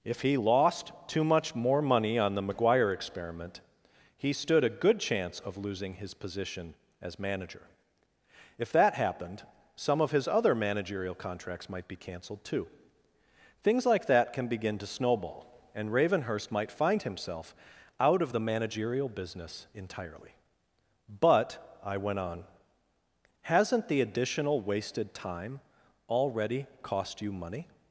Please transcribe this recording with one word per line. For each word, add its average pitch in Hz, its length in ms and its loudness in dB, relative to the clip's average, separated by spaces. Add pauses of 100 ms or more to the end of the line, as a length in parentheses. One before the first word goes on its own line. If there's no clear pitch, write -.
If 113 180 -4
he 139 160 2
lost 127 540 2 (160)
too 156 160 0
much 160 300 2
more 123 280 2
money 117 360 4
on 101 160 2
the 101 80 0
McGuire 113 520 4
experiment, 85 680 -8 (540)
he 143 180 -2
stood 156 300 4
a 120 60 4
good 185 300 2
chance 92 400 -2
of 95 180 -8
losing 98 380 -6
his 95 180 -10
position 90 640 -8 (260)
as 87 180 -10
manager. 98 480 -6 (920)
If 120 140 -4
that 190 240 6
happened 92 480 -4 (300)
some 151 280 0
of 147 100 2
his 139 160 2
other 208 260 4
managerial 101 640 -2
contracts 90 520 -8
might 92 200 -8
be 98 80 -10
canceled, 90 480 -12
too. 98 240 -4 (960)
Things 233 200 2
like 226 220 4
that 120 260 6
can 127 160 -4
begin 110 300 -2
to 101 80 -8
snowball, 101 880 -2
and 107 180 -6
Ravenhurst 127 600 0
might 107 200 -2
find 190 320 0
himself 90 520 -8 (420)
out 165 240 4
of 135 120 -2
the 117 80 0
managerial 113 680 -2
business 92 680 -10
entirely. 92 560 -12 (760)
"But," 113 760 4
I 101 140 -2
went 98 200 0
on, 87 280 -4 (960)
"hasn't 208 440 2
the 143 140 4
additional 127 600 0
wasted 101 520 -4
time 98 460 -8 (500)
already 120 560 0 (160)
cost - 400 -4
you 104 100 -2
money?" 95 360 -8 (240)